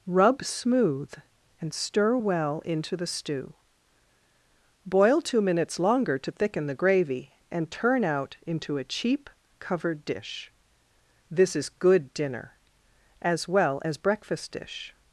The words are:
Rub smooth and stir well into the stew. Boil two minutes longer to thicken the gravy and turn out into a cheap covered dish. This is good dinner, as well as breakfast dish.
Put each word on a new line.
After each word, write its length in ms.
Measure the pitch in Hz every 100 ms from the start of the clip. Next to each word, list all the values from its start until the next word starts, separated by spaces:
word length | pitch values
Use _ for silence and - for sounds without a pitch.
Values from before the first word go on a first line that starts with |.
| -
Rub 360 | 180 202 277
smooth 680 | - - 240 254 196 135 143 - _ _ _ _
and 140 | 160
stir 440 | - - 214 208
well 460 | 254 208 175 151 156
into 300 | - 160 151
the 120 | 175 175
stew. 460 | - - 139 - - _ _ _ _ _ _ _ _ _ _ _ _ 185
Boil 340 | 190 208 311
two 200 | - 233
minutes 380 | 196 170 151 -
longer 380 | 180 254 196 135
to 120 | -
thicken 380 | - 208 180 147
the 80 |
gravy 580 | 131 185 190 156 131 139 _ _
and 200 | 175 156
turn 340 | - 233 262
out 320 | 185 143 135 - -
into 300 | 160 - 143
a 80 |
cheap 460 | 127 - 233 285 - _ _ _
covered 460 | - 175 170 156
dish. 480 | 151 98 - - - _ _ _ _ _ _ _ _
This 260 | 160 185 156
is 120 | -
good 420 | _ 180 185 135
dinner, 420 | - 143 120 - _ _ _ _ _ _ _
as 260 | 175 165 -
well 320 | 190 160 139
as 120 | 160 147
breakfast 560 | 190 208 - 165 -
dish. 420 | - - - - _ _